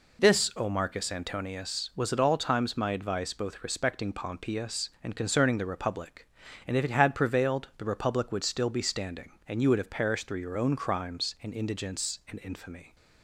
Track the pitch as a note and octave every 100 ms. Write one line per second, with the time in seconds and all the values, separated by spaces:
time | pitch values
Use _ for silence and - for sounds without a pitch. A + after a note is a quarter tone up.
0 | _ - G#3 G3+ - - G#2+ G2 F#2+ G2
1 | - F#2 F2 G2+ F#2+ F#2+ F#2+ - - -
2 | A#2+ B2 C3+ D#3+ - A#2+ A#2+ - G#2 G2
3 | G2+ F#2 F#2 - G2 - - - C3 -
4 | G2+ - F#2 F2+ - G#2+ A#2 - - _
5 | A#2 - A2 D3 C3 A2+ F#2 F2+ A2 F#2+
6 | E2 - - _ - - - B2 C3+ A#2+
7 | C#3+ C#3 C3 B2+ C3+ C3 - - G#2+ G2+
8 | B2+ B2 A#2 G#2 - - A#2+ A#2+ - -
9 | F#2+ E2+ - - - G#2+ C3+ A2+ - -
10 | G#2+ A2 - F#2+ F2+ F#2 B2+ C#3 - F#2
11 | F2+ F2 - - G#2+ G#2 A2 G2+ G2 F#2
12 | - - - G#2 F#2+ F2+ - F2+ F2+ _
13 | _ _